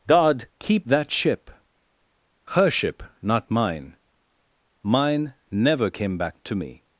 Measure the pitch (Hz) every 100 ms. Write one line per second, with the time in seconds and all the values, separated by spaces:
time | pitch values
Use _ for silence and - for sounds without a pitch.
0 | - 170 156 135 - _ - 214 117 143
1 | 143 - 165 113 - - _ _ _ _
2 | _ _ _ _ - 175 190 - 92 -
3 | - _ 101 113 - 113 107 80 69 -
4 | _ _ _ _ _ _ _ _ 104 123
5 | 147 147 151 - _ 101 127 151 104 -
6 | 101 90 85 _ - 101 71 62 _